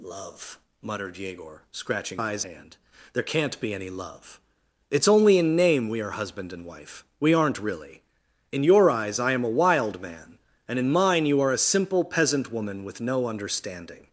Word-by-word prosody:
"Love..." - - -14 0.2
muttered 100 -4 -9
Yegor, 90 -5 -12
scratching - - -6
eyes 105 -2 -4
hand. 95 -3 -10 0.4
"There - - -2
can't 155 -5 -2
be 105 - -4
any 95 -1 -9
love. 95 0 -14 0.5
It's 145 +5 +2
only 210 -2 +7
in 165 -2 +2
name 160 -10 +3
we 110 0 -4
are 100 - -7
husband 95 -3 -9
and 85 -1 -14
wife; 75 -4 -17
we 155 +2 +4
aren't 155 -5 +2
really. 105 +2 -9 0.5
In 140 0 -2
your 185 +2 +7
eyes 110 -3 -2
I 125 +2 +1
am 125 -2 -1
a 115 +1 -3
wild 130 - +2
man, 85 -3 -16 0.3
and 120 +2 -4
in 130 +2 0
mine 180 -2 +3
you 145 -1 +2
are 135 -1 +2
a - - +3
simple 190 -2 +1
peasant 145 -8 0
woman 100 -4 -7
with 100 - -13
no 125 +1 -2
understanding. 100 -5 -7
120 Hz, 185 wpm, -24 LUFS, 100-160 Hz, 0.5 s, only